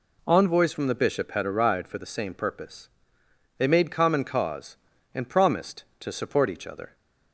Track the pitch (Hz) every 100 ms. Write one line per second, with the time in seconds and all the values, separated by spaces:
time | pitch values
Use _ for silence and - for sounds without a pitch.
0 | _ _ - 175 196 170 170 - 139 113
1 | 117 - - 104 98 101 117 92 - 98
2 | 90 - 101 87 104 - 82 - - _
3 | _ _ _ _ _ _ 135 170 170 -
4 | 165 151 127 131 87 73 - - _ _
5 | _ - - 185 190 95 - - _ _
6 | - - 104 143 123 85 - 80 - _
7 | _ _ _